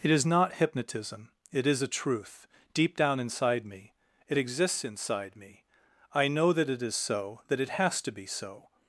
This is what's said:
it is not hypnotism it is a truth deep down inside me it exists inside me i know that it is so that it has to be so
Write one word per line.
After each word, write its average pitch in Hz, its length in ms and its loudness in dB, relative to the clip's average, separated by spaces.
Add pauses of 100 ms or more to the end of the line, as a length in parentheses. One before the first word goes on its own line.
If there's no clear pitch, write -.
it 160 80 2
is 151 160 4
not 175 280 4
hypnotism 110 760 -4 (220)
it 131 160 0
is 135 160 2
a 131 40 -2
truth - 600 -4 (260)
deep 165 240 2
down 143 220 4
inside 120 460 0
me 98 280 -16 (340)
it 143 120 2
exists 135 460 0
inside 101 520 -6
me 101 300 -20 (480)
i 143 140 4
know 156 260 4
that 156 160 2
it 123 120 -2
is 113 140 -4
so 101 520 -4
that 131 120 0
it 131 100 -2
has 185 320 0
to 123 100 -6
be 101 140 -14
so 101 440 -10 (180)